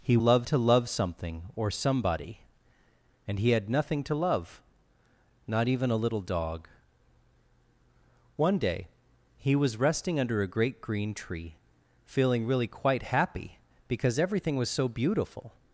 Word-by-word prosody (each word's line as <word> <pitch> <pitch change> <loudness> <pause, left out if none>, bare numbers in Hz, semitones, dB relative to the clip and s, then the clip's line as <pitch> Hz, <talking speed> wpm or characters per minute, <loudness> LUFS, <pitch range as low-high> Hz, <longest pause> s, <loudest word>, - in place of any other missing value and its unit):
He 120 - +4
love 120 +1 +5
to 150 - +2
love 120 0 +5
something 85 -7 -4
or 110 -2 -1
somebody, 95 - -1 0.8
and 100 -1 -4
he 120 +3 +4
had 110 -3 +2
nothing 145 +3 0
to 150 - -2
love 150 - -1 0.9
not 115 +2 +1
even 130 0 +1
a 115 - +2
little 110 -1 -1
dog. 80 -3 -4 1.7
One 180 +6 +3
day 100 - -2 0.5
he 140 0 +2
was 135 -6 +1
resting 150 +2 +1
under 115 -5 0
a 100 - -1
great 115 +7 -1
green 105 -1 -4
tree, 85 -5 -10 0.5
feeling 125 -4 +2
really 125 -2 +1
quite 135 -4 0
happy - - -1 0.3
because 125 +2 0
everything 175 -4 0
was 120 -4 0
so 135 -3 +1
beautiful. 125 - -2
120 Hz, 140 wpm, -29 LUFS, 105-135 Hz, 1.7 s, love